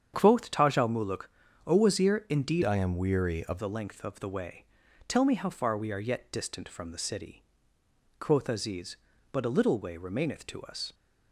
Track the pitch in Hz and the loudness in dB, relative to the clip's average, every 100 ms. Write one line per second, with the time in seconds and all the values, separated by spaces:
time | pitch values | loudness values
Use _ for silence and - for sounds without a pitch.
0 | _ - 196 233 - - 147 139 117 117 | _ 6 6 6 2 2 4 4 2 0
1 | 101 92 - _ _ _ - 180 214 - | -2 -4 -8 _ _ _ 2 6 6 4
2 | 190 214 - 147 135 165 104 101 92 87 | 2 2 -2 -2 0 0 2 2 2 0
3 | 95 95 90 82 - 90 104 110 101 - | 0 2 0 -2 -4 -6 -4 -6 -8 -10
4 | 107 - 101 95 87 - _ _ _ _ | -12 -8 -8 -6 -10 -14 _ _ _ _
5 | - 240 269 220 190 - 120 107 107 101 | -2 2 2 2 -2 -2 -2 0 -4 -4
6 | 110 123 - 117 - - 87 - 85 82 | -4 -6 -6 -8 -8 -10 -14 -12 -12 -8
7 | - 101 87 - _ _ _ _ _ _ | -8 -8 -10 -18 _ _ _ _ _ _
8 | _ _ - 143 - 107 110 92 87 - | _ _ 2 2 2 -4 -4 -8 -10 -18
9 | _ _ _ 135 120 147 247 120 92 85 | _ _ _ -4 0 2 2 0 -4 -10
10 | 90 107 160 101 - - - - - _ | -6 -4 -4 -6 -12 -14 -14 -12 -14 _
11 | _ _ _ | _ _ _